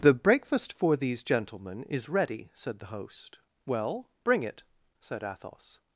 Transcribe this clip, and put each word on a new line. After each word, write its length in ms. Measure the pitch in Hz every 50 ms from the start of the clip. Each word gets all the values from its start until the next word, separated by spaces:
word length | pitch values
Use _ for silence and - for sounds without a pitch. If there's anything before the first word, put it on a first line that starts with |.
"The 140 | 123 147 135
breakfast 580 | 120 - 196 240 285 - - - 247 - - -
for 220 | _ 185 165 151
these 260 | 135 139 127 123 117
gentlemen 640 | - - 139 117 107 - 110 92 95 92 92 110 135
is 260 | - - 131 - -
ready," 400 | 160 196 175 - 110 113 - - _
said 240 | - - 139 107 101
the 80 | 101
host. 500 | 98 113 104 95 - - - - - - _ _ _ _ _ _
"Well, 420 | 135 123 113 107 120 180 247 254 _ _ _ _
bring 180 | 240 247 202
it," 220 | 123 104 - - _ _ _ _ _ _ _ _
said 240 | - - - 107 104
Athos. 560 | 101 98 - - - - _ - - - _ _ _ _